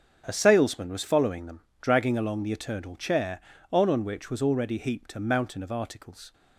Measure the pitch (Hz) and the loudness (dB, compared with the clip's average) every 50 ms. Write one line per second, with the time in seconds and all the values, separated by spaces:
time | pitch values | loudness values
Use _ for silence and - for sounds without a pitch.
0 | _ _ _ _ - - - - - 208 214 190 139 113 - - 95 87 95 98 | _ _ _ _ -12 -10 -8 4 6 8 8 8 6 4 2 -6 -8 -8 -8 -8
1 | - - 156 151 139 107 90 85 85 85 82 82 _ _ _ _ - 127 123 127 | -2 2 2 2 2 2 -2 -6 -10 -12 -14 -16 _ _ _ _ 2 4 4 4
2 | 120 127 120 117 110 107 107 107 104 107 110 - - - 113 98 90 92 90 - | 4 2 -2 0 -2 -2 -4 -4 -4 -4 -6 -6 -6 -8 -8 -8 -8 -10 -14 -12
3 | - - 175 151 107 92 92 - _ - - - - _ - 175 202 190 147 120 | -4 -2 0 0 0 -2 -8 -12 _ -20 -20 -20 -12 _ 2 2 2 4 2 0
4 | 107 101 101 - - - 123 107 135 139 139 127 120 110 117 104 - 135 117 101 | -2 -4 -6 -8 -8 -10 -4 0 0 0 2 0 -2 -4 -6 -6 -4 -4 -6 -6
5 | - - - - 104 110 127 127 123 - - 98 92 92 117 117 113 - - - | -8 -14 -10 -6 -2 0 0 0 0 -4 -8 -12 -8 -6 -6 -6 -6 -8 -10 -18
6 | - - 90 - - - _ _ _ _ _ | -18 -20 -20 -20 -20 -20 _ _ _ _ _